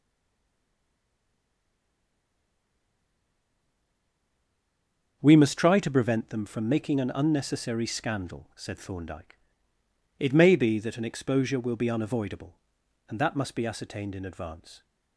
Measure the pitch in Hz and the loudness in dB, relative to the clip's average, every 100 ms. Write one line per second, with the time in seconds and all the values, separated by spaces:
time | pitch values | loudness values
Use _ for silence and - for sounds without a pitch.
0 | _ _ _ _ _ _ _ _ _ _ | _ _ _ _ _ _ _ _ _ _
1 | _ _ _ _ _ _ _ _ _ _ | _ _ _ _ _ _ _ _ _ _
2 | _ _ _ _ _ _ _ _ _ _ | _ _ _ _ _ _ _ _ _ _
3 | _ _ _ _ _ _ _ _ _ _ | _ _ _ _ _ _ _ _ _ _
4 | _ _ _ _ _ _ _ _ _ _ | _ _ _ _ _ _ _ _ _ _
5 | _ _ 135 156 143 - 170 196 170 135 | _ _ 8 8 8 4 4 4 2 0
6 | 117 113 - 110 101 - 110 147 - 139 | 2 0 -2 -8 -8 -6 -2 -2 0 -2
7 | 127 135 151 147 - 131 - 113 113 - | -2 -2 0 0 -2 -8 -6 -4 -4 -6
8 | 120 107 90 71 67 - - 92 - 90 | -6 -6 -8 -12 -18 -16 -12 -12 -10 -10
9 | 80 76 - - _ _ _ _ _ _ | -10 -12 -16 -20 _ _ _ _ _ _
10 | _ _ 143 143 180 165 120 107 110 117 | _ _ 2 6 6 6 4 0 -4 -8
11 | 113 - - 135 123 131 120 117 120 113 | -10 -8 -2 0 0 -4 -4 -2 -2 -2
12 | 107 120 98 87 87 _ _ _ _ _ | -2 -4 -4 -8 -14 _ _ _ _ _
13 | _ 107 156 139 127 - 113 - 113 107 | _ -4 -4 -2 -6 -4 -6 -6 -10 -8
14 | 101 95 95 - 85 80 - - _ _ | -8 -8 -10 -10 -12 -12 -18 -20 _ _
15 | _ | _